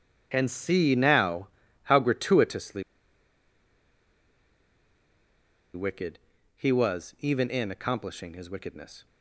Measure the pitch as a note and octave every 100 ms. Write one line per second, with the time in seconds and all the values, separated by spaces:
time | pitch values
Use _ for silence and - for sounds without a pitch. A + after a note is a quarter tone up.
0 | _ _ _ C3 C3 - - F3+ D#3 B2+
1 | C3+ C#3+ F#2 F2 G#2 _ _ _ - C#3
2 | A#2+ - - F#3 - G2 - G2 F#2 _
3 | _ _ _ _ _ _ _ _ _ _
4 | _ _ _ _ _ _ _ _ _ _
5 | _ _ _ _ _ _ _ F2 G2 -
6 | F2 - _ _ _ _ C#3 B2 A2+ F2+
7 | - _ C#3+ C3 B2 B2+ G#2 F#2 - A#2+
8 | F#2+ - F2 E2+ F2+ F#2+ F2 D#2 C#2 -
9 | _ _